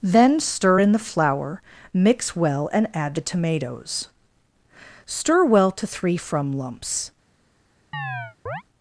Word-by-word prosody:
Then 235 - +6
stir 190 -10 +3
in 205 +1 +5
the 220 0 0
flour, 155 -1 -1 0.3
mix 210 +6 +2
well, 150 -4 -1
and 215 +2 +2
add 150 -2 -4
the 160 - -3
tomatoes. 165 -1 -4 1.0
Stir 335 +4 +2
well 200 - +5
to 215 - -7
three 180 -3 -2
from 145 -5 -4
lumps. 130 -3 -5
185 Hz, 115 wpm, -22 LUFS, 155-215 Hz, 1.0 s, Then